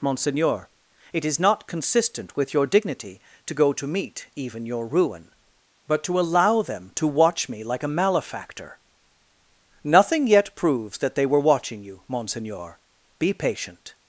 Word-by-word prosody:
"Monseigneur, 145 +3 0 0.5
it 165 -2 -2
is 155 0 0
not 200 +4 +2
consistent 220 - 0
with 140 -1 -2
your 145 -2 +3
dignity 160 - -1 0.2
to - - -6
go 145 -1 +4
to 140 - -6
meet 185 +7 -6
even 120 -5 -8
your 115 -1 -5
ruin." 115 - -1 0.6
"But 155 0 0
to 180 0 0
allow 180 +6 +3
them 95 - -10
to - - -1
watch 165 +3 +3
me 110 - -10
like 125 +4 -5
a 145 - -3
malefactor!" 170 0 -3 1.1
"Nothing 200 - +5
yet 205 -3 +5
proves 125 - -1
that 135 - -2
they 140 -1 +2
were 145 +1 +3
watching 140 -7 +1
you, 95 -2 -17
monseigneur; 110 -7 -7 0.4
be - - 0
patient!" - - -6
145 Hz, 155 wpm, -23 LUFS, 120-175 Hz, 1.1 s, Nothing